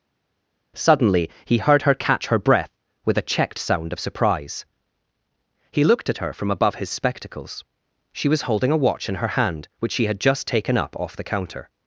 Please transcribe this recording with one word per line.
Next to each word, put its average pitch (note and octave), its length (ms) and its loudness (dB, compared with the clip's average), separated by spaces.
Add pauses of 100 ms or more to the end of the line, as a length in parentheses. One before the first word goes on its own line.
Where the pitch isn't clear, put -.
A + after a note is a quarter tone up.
(760)
Suddenly G2 540 4 (160)
he A#2+ 140 2
heard D3 240 4
her C#3 120 4
catch - 340 -2
her A2 120 2
breath F#2+ 300 2 (360)
with G#2+ 100 2
a G#2 120 -2
checked - 320 -2
sound E2 340 -2
of - 60 -10
surprise. E2+ 680 -2 (1040)
He D3 140 2
looked A3+ 240 2
at A#2+ 100 -2
her D#2 140 -4
from G2+ 180 -4
above G2+ 260 2
his F#2+ 140 -6
spectacles; - 720 -6 (480)
she - 180 -4
was D3+ 140 2
holding B2 280 0
a D#3+ 60 2
watch A#2+ 320 0
in G2 80 -2
her G#2 200 -4
hand F2 320 -2 (120)
which A2+ 120 -2
she A2+ 140 0
had G#2 120 -2
just - 280 0
taken A#2+ 320 0
up D2+ 200 -4
off E2+ 180 -6
the F#2 80 -8
counter. F#2 440 -6 (180)